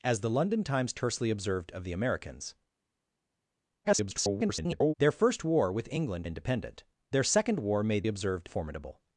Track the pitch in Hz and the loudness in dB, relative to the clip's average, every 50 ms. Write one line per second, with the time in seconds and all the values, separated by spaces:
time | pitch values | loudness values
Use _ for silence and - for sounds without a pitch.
0 | - 123 120 101 107 113 113 135 165 202 226 220 196 - 135 131 127 110 - - | 2 0 0 2 0 0 2 2 2 2 0 0 0 0 0 0 0 -2 -2 -2
1 | - 120 - - 123 113 110 101 95 101 95 92 87 - - 92 90 92 87 90 | -2 -2 0 0 0 0 0 0 0 0 0 -2 -2 -6 -10 -8 -6 -4 -4 -2
2 | 117 127 98 76 - 78 64 62 - - - _ _ _ _ _ _ _ _ _ | 0 0 -2 -2 -4 -12 -12 -12 -14 -14 -14 _ _ _ _ _ _ _ _ _
3 | _ _ _ _ _ _ _ _ _ _ _ _ _ _ _ _ _ 208 202 - | _ _ _ _ _ _ _ _ _ _ _ _ _ _ _ _ _ 2 4 4
4 | 104 98 - - - 101 101 101 120 101 - - 80 175 - - - 156 156 - | 2 -2 -2 -2 0 0 0 2 0 0 0 0 -2 -2 2 2 2 2 4 4
5 | 143 147 - - 214 247 220 - - 160 165 156 107 90 92 113 113 - - 156 | 4 2 4 4 2 2 2 0 -2 2 2 2 2 2 0 -4 -4 -2 -2 -2
6 | 165 120 92 85 80 85 82 82 - - 127 113 - 58 - - - _ _ _ | -2 -2 -2 -4 -4 -6 -8 -6 -2 -2 -2 -2 -2 -8 -12 -16 -20 _ _ _
7 | _ _ - 135 127 - - 214 220 - 214 165 107 101 104 104 104 110 107 104 | _ _ 0 0 2 4 2 2 2 2 -2 0 0 0 2 2 2 2 2 2
8 | 92 113 104 98 101 98 92 87 - - - 101 82 76 73 76 69 67 - _ | 0 0 -2 -2 -2 -2 -2 -2 -6 -6 -6 -6 -6 -4 -8 -10 -10 -12 -16 _
9 | _ _ _ | _ _ _